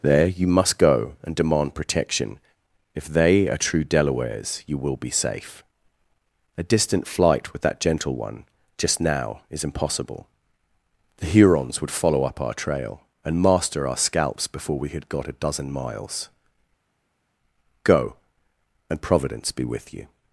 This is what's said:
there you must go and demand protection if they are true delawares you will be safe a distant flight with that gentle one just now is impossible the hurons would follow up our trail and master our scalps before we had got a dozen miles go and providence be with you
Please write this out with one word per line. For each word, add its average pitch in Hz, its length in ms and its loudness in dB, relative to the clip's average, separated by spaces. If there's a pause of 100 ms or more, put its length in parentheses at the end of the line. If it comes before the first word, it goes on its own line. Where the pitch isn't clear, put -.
there 73 260 4
you 90 200 0
must 90 320 2
go 69 340 4 (100)
and 80 120 -6
demand 78 400 0
protection - 640 -4 (560)
if 73 120 -10
they 82 400 4
are 65 100 -2
true - 260 -2
delawares 62 840 -2
you 71 120 -4
will 67 180 -4
be 64 140 -10
safe - 520 -6 (960)
a 87 60 -4
distant 104 420 2
flight 80 460 4
with - 120 -8
that - 180 0
gentle 76 340 0
one 55 300 -10 (320)
just - 240 -2
now 67 480 -2
is 73 120 -10
impossible 71 680 -6 (880)
the 90 80 -8
hurons 82 560 6
would 67 100 -6
follow 73 320 2
up 69 160 -6
our 62 140 -4
trail 65 480 -6 (240)
and 85 160 0
master 90 440 2
our 64 120 -4
scalps - 500 -2
before - 320 -6
we 71 80 -6
had 73 220 -10
got 69 180 -6
a 65 80 -12
dozen 71 340 -6
miles 62 600 -8 (1500)
go 67 320 2 (760)
and 78 120 -4
providence 67 500 -2
be 64 140 -6
with 58 280 -10
you - 140 -16 (240)